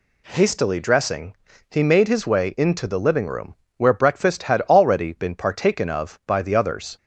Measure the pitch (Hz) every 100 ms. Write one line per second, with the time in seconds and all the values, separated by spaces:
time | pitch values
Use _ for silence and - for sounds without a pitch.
0 | _ _ - - 202 - 107 90 85 127
1 | - 76 87 - _ _ _ 156 151 175
2 | 214 233 123 101 92 - 165 170 107 95
3 | 123 156 87 62 52 - _ _ 123 117
4 | 135 - 185 - - 113 - 175 160 92
5 | 82 85 90 87 101 - 202 214 90 76
6 | 78 - - 98 95 107 98 50 - -